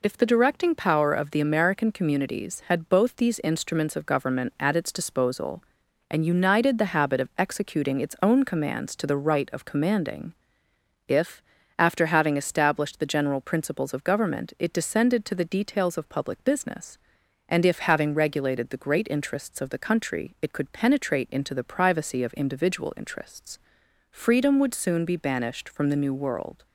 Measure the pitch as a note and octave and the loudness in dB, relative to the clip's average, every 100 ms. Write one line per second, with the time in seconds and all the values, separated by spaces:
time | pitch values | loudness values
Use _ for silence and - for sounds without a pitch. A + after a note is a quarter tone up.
0 | G#3 - A#3 A#3 B3+ - F4 D#4 F#3+ D3+ | -4 0 4 6 4 4 0 2 2 4
1 | D3 C#3+ D3 D3+ D3+ D#3 F3 G3 A3+ - | 4 2 0 0 2 2 2 2 -2 0
2 | E3 C#3+ C#3 - - - - F3 D#3+ F#3 | 0 0 -2 -6 -8 -12 0 -2 4 4
3 | A#3+ - A#3+ A3 D#3 D#3+ - D#3+ D#3 D#3 | 4 2 -2 0 -2 -2 -2 -2 0 -4
4 | D3+ C#3 C3 B2+ B2+ - C#3 B2+ - - | -2 0 0 -2 -4 -2 0 0 -2 -8
5 | - - B2+ B2+ C2+ - _ _ _ _ | -6 0 0 0 -8 -8 _ _ _ _
6 | _ D#3 D#3+ F3 F#3 G#3 C4+ A3+ G3+ D#3+ | _ -2 0 2 4 4 2 2 0 2
7 | C#3+ C3 B2+ - F#3+ - G3+ D3+ C#3+ C3+ | 2 0 -2 -2 -4 -4 -4 -2 0 -2
8 | D3+ - G3 B3+ C4 E3+ D3 - - - | -4 0 4 4 2 -2 -2 -4 -8 -6
9 | C#3+ C#3+ D3 D3 C3 C#3+ - C#3+ D#3+ G#3+ | -2 0 2 0 -2 -8 -6 -2 0 0
10 | D#3 D2 E3+ - _ _ _ _ _ _ | -2 -8 -14 -16 _ _ _ _ _ _
11 | - C#3 E3+ - _ _ _ - E3+ - | 0 0 0 -8 _ _ _ 2 2 2
12 | D#3+ D#3+ D#3 C#3+ - - D3 D3 D3 - | 2 4 4 0 -2 2 2 2 -4 -4
13 | D3 D3+ C#3+ C#3 - E3 - D3 C#3 C3+ | -2 0 0 -2 -2 -4 -4 -6 -6 -4
14 | - G#3 G3+ C3 - - E3+ F#3 - A3 | 0 0 0 -4 -8 -6 -4 -2 -2 2
15 | A#3+ A#3+ - F#3 E3+ F#3+ G#3 G#3 F3+ E3 | 2 2 -2 -4 -2 -2 -2 0 0 -2
16 | - D3+ - - - C#4+ - - - - | -6 -6 -6 -2 0 0 -4 -12 -14 -20
17 | _ _ _ _ _ E3+ F3 E3+ - D#3 | _ _ _ _ _ 4 4 2 2 4
18 | D3+ D3 D#3 D3 C3+ B2+ A#2+ B2+ C#3 D#3 | 4 2 0 0 -2 -2 -4 -6 0 0
19 | A3 D3 - C#3+ - - C3+ - - A3 | 0 -4 -4 -8 -10 -8 -8 -6 0 0
20 | - E2 - _ D#3 - C#3 - - C#4+ | 0 -6 -8 _ -8 -6 -8 0 2 2
21 | - C#3+ A#2+ C3+ C#3 C3+ B2 - F#3 E3 | 0 -2 -2 -4 -4 -6 -6 0 2 2
22 | - B2+ A#2+ - C#3 C3+ F3 F3 - - | -2 -4 -4 -2 -4 0 -2 -2 -8 -8
23 | - - - - - - _ _ _ _ | -12 -12 -14 -18 -18 -20 _ _ _ _
24 | _ - - B3 C#4+ C#4 C#4 - - E3+ | _ -2 2 4 4 4 2 -2 -2 -2
25 | E3 F3 C#3+ C3 A#2+ - - - C#3+ C#3+ | -2 -2 -2 -2 -4 -6 -14 -2 0 0
26 | C#3 C3+ C#3 G#2 - - _ | -2 -2 -4 -4 -8 -14 _